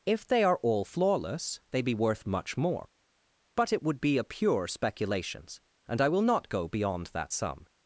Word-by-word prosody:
If 215 +3 0
they 245 -4 +5
are 180 -2 +5
all 110 -4 +1
flawless, 180 - 0
they 130 -1 +1
be 125 -1 0
worth 110 0 0
much 95 -3 -3
more; - - -1 0.7
but 235 -1 +2
it 215 - +1
would 155 -4 0
be 145 -2 +3
a 120 - +1
pure - - 0
speculations, - - -3 0.3
and 115 +2 -3
I 140 - +6
will 185 +7 +3
not 235 0 +3
go 85 - -2
beyond 100 -5 -2
that - - -5
sum." - - -3
135 Hz, 190 wpm, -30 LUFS, -, 0.7 s, I